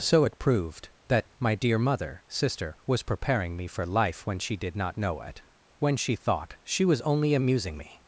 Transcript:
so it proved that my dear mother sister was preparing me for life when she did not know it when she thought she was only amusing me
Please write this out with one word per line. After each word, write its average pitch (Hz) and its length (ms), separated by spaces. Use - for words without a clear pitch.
so 156 240
it - 140
proved 92 500
that 117 180
my 113 140
dear 113 240
mother 110 500
sister - 480
was 127 160
preparing 92 520
me 87 120
for 87 180
life 92 400
when 95 140
she 101 180
did 90 180
not 95 220
know 95 240
it - 220
when 143 180
she 123 200
thought 82 480
she - 200
was 160 180
only 147 340
amusing 127 440
me - 200